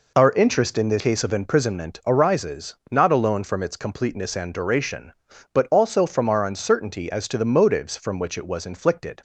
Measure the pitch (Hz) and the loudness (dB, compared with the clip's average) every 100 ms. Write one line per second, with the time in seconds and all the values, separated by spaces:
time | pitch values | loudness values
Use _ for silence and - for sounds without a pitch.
0 | _ 131 131 - 233 - 117 - 110 107 | _ 4 4 6 2 2 0 0 0 0
1 | 127 110 104 104 98 151 117 92 80 - | 0 0 -2 -2 0 0 0 -4 -8 -6
2 | - 127 165 185 82 71 - - _ 127 | 0 2 4 2 -4 -10 -14 -18 _ 2
3 | 175 139 110 104 98 98 90 - 107 - | 4 4 2 0 -2 -4 -4 -6 -10 -4
4 | 123 104 92 98 90 92 90 131 139 64 | -4 -4 -6 -6 -6 -6 -2 0 -2 -10
5 | 64 _ _ - _ 135 127 180 220 202 | -14 _ _ -20 _ 0 4 2 4 2
6 | 175 - 117 107 98 98 - - 107 95 | 0 0 2 0 0 -6 0 0 0 -8
7 | 85 107 - 117 113 139 208 82 76 - | -6 -6 -4 -2 2 4 4 2 -4 -8
8 | - 92 87 - 87 87 90 87 165 170 | -6 -4 -6 -6 -8 -8 -8 -2 -2 -2
9 | 80 - | -10 -14